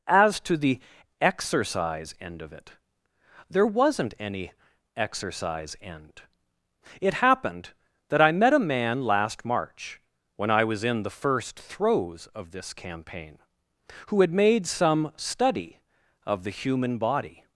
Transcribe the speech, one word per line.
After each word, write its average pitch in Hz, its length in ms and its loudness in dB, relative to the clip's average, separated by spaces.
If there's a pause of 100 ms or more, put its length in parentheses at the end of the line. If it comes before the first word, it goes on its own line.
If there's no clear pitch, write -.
As 196 340 6
to 175 160 -2
the 139 220 0 (400)
exercise 87 1000 -2
end 87 220 -12
of 78 100 -14
it, 76 220 -20 (760)
there 196 180 2
wasn't 214 520 0
any 98 320 -6 (440)
exercise 85 840 -6
end. 78 400 -16 (800)
It 190 160 0
happened 107 540 0 (400)
that 147 120 4
I 156 100 8
met 214 220 6
a 302 60 4
man 131 440 0
last 104 420 0
March, - 560 -6 (340)
when 104 140 -2
I 110 140 4
was 110 200 -2
in 117 200 0
the - 60 -6
first - 500 -4
throes 120 760 -4
of 87 180 -12
this 90 220 -12
campaign, 82 640 -12 (720)
who 202 140 2
had 175 120 4
made 208 320 4
some 156 500 2
study 185 640 -2 (460)
of 101 180 -2
the 104 60 -4
human 127 480 -2
body. 113 480 -4 (100)